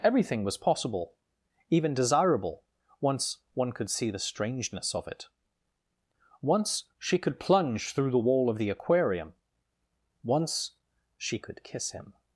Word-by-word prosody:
Everything 210 - +3
was 100 -1 -2
possible: - - -1 0.6
even 165 -2 +3
desirable, 130 -2 +3 0.4
once 135 -3 0 0.2
one 125 -1 -1
could 115 -4 -6
see 115 +3 0
the 100 -2 -6
strangeness 120 +6 -3
of - - -5
it. - - -11 1.2
Once 210 0 +2
she 180 - +2
could 170 -6 -3
plunge 165 - +3
through 135 -1 +1
the 125 - +4
wall 125 +1 +4
of 110 - -1
the 110 -2 -1
aquarium! 95 - +1 0.9
Once 155 0 +1 0.5
she - - -3
could - - -15
kiss - - -5
him! - - -15
130 Hz, 135 wpm, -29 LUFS, 115-170 Hz, 1.2 s, the